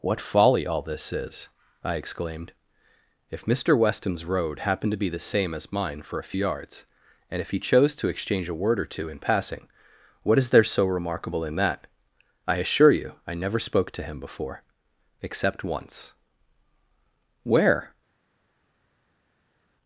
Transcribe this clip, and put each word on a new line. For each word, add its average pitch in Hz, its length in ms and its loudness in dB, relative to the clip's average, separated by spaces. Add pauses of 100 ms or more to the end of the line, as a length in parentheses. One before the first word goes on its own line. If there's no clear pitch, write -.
"What 110 180 -2
folly 104 460 4
all 80 160 -2
this 76 320 -4
is!" - 360 -6 (340)
I 87 100 -4
exclaimed. 82 600 -6 (760)
"If - 160 -12
Mister 131 320 2
Weston's 101 480 0
road 85 360 -2
happened 98 320 0
to 104 100 -2
be 95 60 0
the 82 100 -6
same 95 340 0
as - 180 -4
mine 82 300 -4
for - 160 -10
a - 140 -10
yards, 87 540 -4 (460)
and 90 100 -4
if - 80 -8
he - 100 -2
chose 135 360 4
to - 120 -2
exchange 90 420 -2
a 87 40 -4
word 101 260 0
or 85 60 -4
two 82 240 -8
in 76 80 -12
passing, - 500 -2 (540)
what 110 160 4
is 127 140 2
there 117 120 10
so 101 220 4
remarkable 85 580 -2
in 78 120 -6
that? 90 320 -2 (600)
I 87 80 0
assure 143 340 6
you, 71 240 -2 (100)
I 85 80 -8
never 95 260 -2
spoke - 320 0
to 85 120 -8
him 76 160 -8
before: 67 420 -8 (600)
except - 420 -2
once." - 480 -6 (1300)
"Where? 120 520 2 (1900)